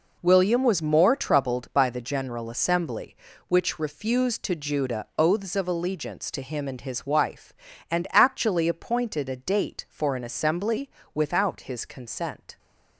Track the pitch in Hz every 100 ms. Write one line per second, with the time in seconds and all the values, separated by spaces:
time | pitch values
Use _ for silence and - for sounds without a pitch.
0 | _ _ 175 185 196 240 262 190 156 156
1 | 190 269 - 156 131 123 - 147 131 120
2 | 120 139 131 120 117 120 - 180 160 110
3 | 90 _ - - _ 180 - - 170 -
4 | 214 247 254 - - 165 147 143 131 113
5 | - - 165 202 190 202 180 170 180 185
6 | 117 95 - - 127 147 139 127 135 123
7 | - 151 123 - - _ - - _ 170
8 | 170 190 262 - 226 180 165 165 - 240
9 | 240 156 135 127 - 202 143 - - _
10 | 147 131 120 - 156 170 208 226 277 _
11 | - 151 151 175 202 - - 123 - -
12 | 120 - 165 113 - - _ _ _